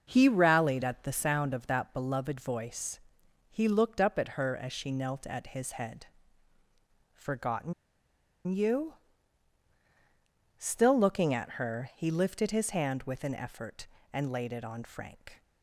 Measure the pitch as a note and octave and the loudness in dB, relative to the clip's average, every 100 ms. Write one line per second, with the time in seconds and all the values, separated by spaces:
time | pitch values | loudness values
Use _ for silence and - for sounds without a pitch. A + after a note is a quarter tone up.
0 | - B3 C4+ G3+ E3+ D#3+ D#3 C3 B2+ B2 | 4 6 6 8 8 8 4 2 -2 -4
1 | - - D3+ D3 C#3+ B2+ - B2+ - C3 | -6 -2 0 0 0 -4 -2 -2 -2 -6
2 | C3 C3+ C#3 C3+ - A#2 A#2 - - - | -2 -2 -2 -6 -4 -6 -6 -8 -10 -12
3 | - _ _ _ _ - A3 G#3 A3+ - | -18 _ _ _ _ -2 2 4 2 2
4 | G3 - - - C3 B2+ B2+ - C#3 C3+ | 0 2 -4 -2 -2 -2 -6 -8 -6 -4
5 | C3 C3+ - B2 - C3+ B2+ - A2+ A#2+ | -4 -6 -8 -10 -8 -10 -10 -8 -10 -10
6 | - _ _ _ _ _ _ _ _ _ | -20 _ _ _ _ _ _ _ _ _
7 | _ _ - C3 C3 A2+ D#3 F3 _ _ | _ _ -8 -6 -4 -4 -6 -12 _ _
8 | _ _ _ _ F3+ F#3+ G#3+ B3+ D#4+ - | _ _ _ _ -6 0 2 0 -2 -12
9 | _ _ _ _ _ _ _ _ _ _ | _ _ _ _ _ _ _ _ _ _
10 | _ _ _ _ _ _ - - A#3 C4+ | _ _ _ _ _ _ -8 4 6 6
11 | G3 F#3+ D#3+ A#2+ - - A#2+ A2+ B2+ - | 4 4 2 2 -2 -6 -4 -4 -8 -4
12 | E3 D#3+ F#3+ - G#3+ A3 G#3+ F#3 C#3+ C3+ | -2 0 0 0 -2 0 -2 -2 -2 -2
13 | - C3 C#3+ C3 B2 - A2+ - - - | -6 -6 -6 -6 -10 -10 -14 -12 -20 -20
14 | _ C#3 C#3 B2+ A#2+ A#2+ A#2 A2+ A#2 - | _ -4 -2 -2 -4 -6 -8 -10 -10 -12
15 | G#2 - - - _ _ | -14 -16 -20 -20 _ _